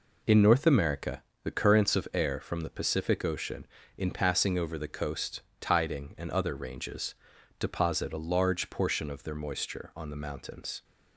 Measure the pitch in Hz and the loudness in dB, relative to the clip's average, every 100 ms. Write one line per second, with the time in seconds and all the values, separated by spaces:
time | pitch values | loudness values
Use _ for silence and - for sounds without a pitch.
0 | _ _ - 107 104 127 165 123 80 71 | _ _ 4 8 8 6 6 4 4 0
1 | 71 65 _ _ - - 104 107 101 98 | -4 -6 _ _ -6 2 6 6 4 0
2 | - 92 76 69 - 85 78 - 90 95 | -2 -2 0 -2 -4 -6 -4 -4 -2 -2
3 | - 107 87 78 - - - - - - | 0 0 0 -2 -6 -8 -10 -20 -20 -4
4 | 92 - 92 87 101 90 82 78 76 - | -4 0 0 2 0 0 -2 -4 -6 -4
5 | 78 - - - _ _ - 85 80 73 | -4 -4 -8 -10 _ _ 0 2 2 -4
6 | 73 - 85 92 90 69 69 65 - - | -8 -8 -2 0 0 -4 -8 -8 -8 -8
7 | - - _ - _ _ - - 85 82 | -10 -12 _ -20 _ _ -6 0 0 2
8 | 69 80 80 90 92 90 - - 92 - | -4 -4 0 2 2 0 -4 -2 -2 -2
9 | 76 71 - 76 73 69 - - - - | -4 -6 -8 -6 -6 -6 -8 -8 -12 -10
10 | 78 73 73 69 - - - - _ _ | -8 -6 -6 -8 -10 -12 -12 -12 _ _
11 | _ | _